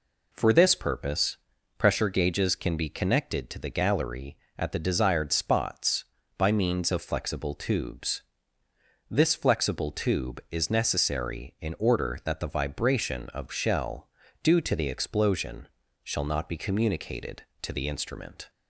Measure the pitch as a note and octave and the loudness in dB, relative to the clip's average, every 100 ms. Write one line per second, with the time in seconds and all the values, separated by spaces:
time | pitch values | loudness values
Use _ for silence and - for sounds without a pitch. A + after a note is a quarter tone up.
0 | _ _ _ - A2+ A#2+ F#3 - D2+ B1+ | _ _ _ 2 6 8 6 4 0 -2
1 | C#2 D2 - - _ _ _ _ G#2 - | -2 -2 -4 -6 _ _ _ _ 2 4
2 | G#2 F#2+ F2+ G2 F#2 - F2+ D#2+ D#2 - | 0 4 2 2 0 0 -2 0 -2 0
3 | F#2+ C3 - D2 B1 - C#2+ E2 F#2 F#2+ | 2 2 0 -6 -6 -8 -6 0 0 2
4 | B1 B1 C2+ - _ - E2+ F2+ E2+ F2+ | -2 -4 -10 -14 _ -6 -4 -2 -2 2
5 | G#2 E2+ D2+ - - A2+ G1+ - - - | 2 2 0 -4 0 0 0 -4 -4 -4
6 | - _ _ - F#2+ G#2+ F2+ F2+ F2 F2 | -8 _ _ 0 2 4 2 0 0 -2
7 | - - - C#2+ D2 D2 - G2 A#1+ A1+ | -2 -4 -4 -4 -4 -6 -2 -2 -2 -6
8 | - - _ _ _ _ _ _ _ _ | -8 -8 _ _ _ _ _ _ _ _
9 | _ G#2+ D#3+ - C3+ A2+ - F2 D2+ - | _ 2 2 2 2 2 2 0 -4 -2
10 | - F2 B1+ B1 _ E2 - A2 A2+ F2+ | 0 0 -2 -8 _ -4 0 0 0 0
11 | - C2+ A#1+ A#1 A#1+ _ D#2+ - A2 A#2+ | 0 -2 -4 -6 -10 _ -8 0 2 2
12 | B1+ B1 - D#2 D2+ D2+ C#2+ - A#2 C3+ | 0 -2 -4 -4 -2 -2 -2 0 0 0
13 | - B1+ A1+ - C2+ - A#2 E2+ A#1 A1 | -2 -6 -6 -8 -8 -4 0 0 0 -8
14 | - _ - _ - E3+ - D#2+ C#2+ C2 | -14 _ -20 _ 2 4 2 0 0 -4
15 | - G#2 G#2 F#2 B1 A1+ - _ _ _ | -2 2 2 2 -4 -10 -16 _ _ _
16 | - - D2 D2+ - E2 - G2 A2+ E2 | -8 -4 0 -2 -2 -6 -2 0 0 -2
17 | - B1 - - - _ - C#2+ C#2 C#2+ | -6 -8 -8 -12 -18 _ -6 -4 -4 -4
18 | - A1+ G1+ - - _ | -6 -10 -14 -14 -20 _